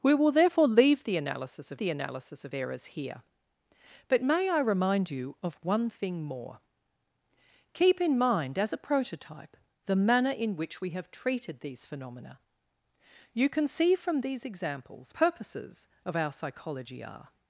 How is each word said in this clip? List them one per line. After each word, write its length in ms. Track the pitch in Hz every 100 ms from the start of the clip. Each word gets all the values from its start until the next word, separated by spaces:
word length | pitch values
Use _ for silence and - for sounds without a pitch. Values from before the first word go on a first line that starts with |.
We 100 | 262
will 180 | 285 302
therefore 360 | 285 349 - 294
leave 360 | 220 277 285
the 140 | - 175
analysis 540 | 143 135 131 - 139
of 100 | 135
the 140 | 196
analysis 540 | 147 139 131 - 143
of 100 | 135
errors 320 | 139 127 127
here. 360 | - - 131 113 _ _ _ _ _ _ - - _
But 160 | 254
may 260 | 254 330 381
I 100 | 330
remind 520 | 240 190 190 202 180
you 260 | 135 127 -
of 160 | 175 -
one 280 | 170 214 233
thing 340 | - 190 175
more: 360 | 151 127 117 - _ _ _ _ _ _ _ _ _ _ _
keep 280 | - 370 370
in 160 | 349 247
mind, 400 | 254 190 135 135
as 160 | 214
a 100 | 254
prototype, 720 | - 285 247 160 - 156 - _ _ _
the 100 | -
manner 360 | 190 202 247 262
in 240 | 277 226
which 260 | 165 165 -
we 120 | 185
have 200 | 180 -
treated 480 | - 254 254 - 143
these 260 | 147 127
phenomena. 540 | - 143 131 123 123 131 _ _ _ _ _ _ _ - _
You 160 | 220 277
can 180 | - 294
see 300 | - 349 370
from 240 | - 302
these 240 | 269 262
examples 680 | 254 190 165 139 - 113 131
purposes 720 | - 339 339 214 131 - - - _
of 100 | -
our 180 | 165 151
psychology 680 | - 143 - - 135 120 123
are. 260 | 110 110 - _